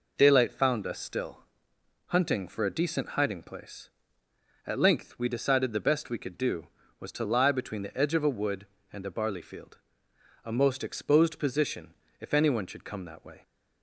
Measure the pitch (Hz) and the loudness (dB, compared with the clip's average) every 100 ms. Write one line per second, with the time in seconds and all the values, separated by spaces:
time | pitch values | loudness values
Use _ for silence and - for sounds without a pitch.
0 | _ - 139 139 120 - 131 120 92 85 | _ 6 8 8 4 2 0 2 -4 -6
1 | - 110 85 - _ _ _ _ _ _ | -6 -6 -6 -12 _ _ _ _ _ _
2 | _ 180 170 113 90 - 101 - 170 - | _ 0 2 0 -2 -2 -2 0 -2 -2
3 | - - 139 90 - 92 - - - _ | -4 -2 -2 -2 -8 -14 -12 -18 -20 _
4 | _ _ _ _ _ _ - 110 180 160 | _ _ _ _ _ _ -8 2 2 2
5 | - - 120 117 - 131 127 107 95 151 | -4 -4 -4 -2 0 2 2 0 0 -2
6 | - 120 - 87 131 87 78 _ _ _ | -4 -8 -8 -2 -2 -2 -8 _ _ _
7 | 107 - 107 120 139 135 - 107 101 123 | -12 -6 0 2 2 0 -4 -6 -6 -2
8 | 143 160 147 110 104 98 101 _ _ 104 | 0 2 0 0 -4 -4 -10 _ _ -10
9 | 95 101 110 92 - 92 - - _ _ | -6 -4 -4 -4 -10 -14 -14 -20 _ _
10 | _ _ _ _ 113 117 139 123 110 - | _ _ _ _ -6 2 2 2 -8 -8
11 | - 151 165 - 143 139 147 90 82 _ | 2 4 4 0 -2 0 -2 -4 -14 _
12 | _ _ 120 147 151 117 95 98 - 101 | _ _ 0 2 4 2 -4 -10 -8 -8
13 | 87 80 80 - _ _ _ _ | -8 -12 -16 -18 _ _ _ _